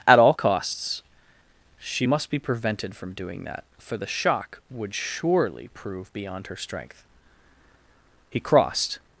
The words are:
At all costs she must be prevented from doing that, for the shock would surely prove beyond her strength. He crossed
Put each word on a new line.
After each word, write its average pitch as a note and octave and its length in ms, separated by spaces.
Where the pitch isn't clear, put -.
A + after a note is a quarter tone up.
At B2 120
all B2 140
costs - 720
she - 260
must C#3+ 260
be D3 80
prevented A2+ 580
from F#2 160
doing F#2 320
that, D2 180
for - 200
the G2 80
shock - 520
would G#2+ 240
surely B2+ 800
prove F#2+ 400
beyond F#2+ 320
her - 100
strength. - 480
He A#2 120
crossed - 580